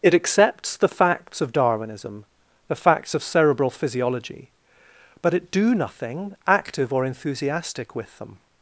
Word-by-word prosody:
It 180 - +6
accepts 200 +4 +3
the 195 - +4
facts 180 -3 +1
of 150 -6 -2
darwinism, 110 -3 -2 0.4
the - - -1
facts - - +2
of - - -2
cerebral 145 -5 +3
physiology, 125 -5 -5 0.7
but 170 0 +2
it 180 0 -2
do 210 +6 +3
nothing 185 - -5
active 140 -9 +1
or 130 0 +1
enthusiastic 140 +4 -5
with - - -10
them. - - -16
150 Hz, 140 wpm, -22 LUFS, 125-180 Hz, 0.7 s, It